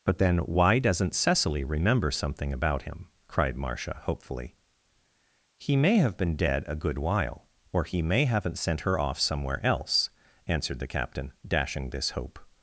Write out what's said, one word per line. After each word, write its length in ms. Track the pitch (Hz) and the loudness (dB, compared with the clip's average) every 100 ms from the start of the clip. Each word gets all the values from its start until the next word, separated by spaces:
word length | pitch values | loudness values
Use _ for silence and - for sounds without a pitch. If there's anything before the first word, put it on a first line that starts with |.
"But 140 | - 90 | 0 4
then 220 | 92 87 | 4 4
why 400 | - 85 90 117 | 2 4 6 4
doesn't 360 | 127 87 95 | 2 2 0
Cecily 480 | - - 180 87 73 | 2 2 2 2 -2
remember 480 | 67 76 92 123 78 | -2 2 2 2 0
something 400 | - 71 69 69 | -2 -4 -4 -4
about 320 | 67 80 71 | -2 0 -2
him?" 280 | - - - _ _ | -4 -12 -16 _ _
cried 300 | - 69 62 | -2 0 -2
Marcia, 440 | 67 60 - - | -6 -6 -8 -6
hopefully. 520 | - 82 - 64 62 _ _ _ _ _ _ _ _ _ _ _ | -4 -4 -6 -10 -10 _ _ _ _ _ _ _ _ _ _ _
"He 180 | - | 0
may 220 | 139 156 226 | 4 4 4
have 200 | 131 87 | 4 2
been 200 | 90 73 | 0 2
dead 260 | 80 67 - | 2 0 -2
a 80 | |
good 240 | 76 80 71 | -2 -2 -2
while, 460 | 78 101 64 - _ _ _ | 0 0 -2 -6 _ _ _
or 100 | 90 | -2
he 180 | 80 90 | 0 0
may 240 | 80 113 | 2 2
haven't 340 | 139 110 87 73 | 2 2 -2 -4
sent 220 | - 78 | -2 -2
her 160 | 98 92 | 0 0
off 200 | 71 65 | 0 -2
somewhere 400 | - 73 69 67 | -2 -2 -2 0
else," 440 | 127 80 - - - _ _ _ - | 0 -2 0 -2 -2 _ _ _ -2
answered 320 | 80 - 65 | -2 -2 -6
the 80 | 65 | -4
captain, 460 | 73 60 - 67 _ - | -4 -4 -6 -8 _ -2
dashing 420 | 82 67 76 65 | -2 -2 -4 -6
this 220 | 67 - | -4 -4
hope. 280 | - - - - _ | -6 -8 -14 -20 _